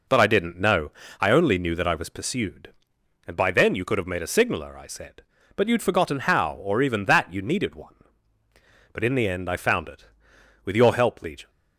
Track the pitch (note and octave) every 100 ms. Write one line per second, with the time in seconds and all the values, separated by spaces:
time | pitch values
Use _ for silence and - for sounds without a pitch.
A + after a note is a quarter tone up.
0 | _ B2+ G#2 G#2+ E2+ F2 G#2 F#2 D2 -
1 | - - G3 C3 E3 F2+ F2 E2 F2 D#2+
2 | D#2+ - - B2+ G2+ - - _ _ _
3 | _ _ - E2+ F#2+ F#2 G#3+ A#2+ F2+ G2
4 | F2 F2 E2 G3 B3 F#2 C#2+ C#2 C#2 -
5 | - - _ _ _ - G#3 A#3 - F#3
6 | E3+ C#3 D3+ E3 D#2+ C2+ G2 G#2 C#3 G#2+
7 | G2 D#3+ - F#2+ G2 F#3+ A#2+ D#2 - _
8 | _ _ _ _ _ _ _ _ _ -
9 | A#2+ C3 G#2 F2+ F2+ F2+ - G2 D2 C2+
10 | - _ _ _ _ _ - G#2 A#2+ A2+
11 | A#2+ - E2+ D2 - _ _